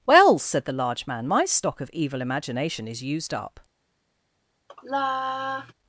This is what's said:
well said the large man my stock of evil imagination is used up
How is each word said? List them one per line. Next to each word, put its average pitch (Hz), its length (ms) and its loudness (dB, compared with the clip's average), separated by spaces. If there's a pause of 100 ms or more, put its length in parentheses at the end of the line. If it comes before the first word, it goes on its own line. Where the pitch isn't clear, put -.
well 302 340 8
said - 260 -2
the 139 80 -4
large 123 340 -2
man 120 200 -6
my 220 180 2
stock - 360 -2
of 123 120 -8
evil 139 300 -4
imagination 131 680 -4
is 117 140 -12
used 151 320 -6
up 104 260 -10 (2250)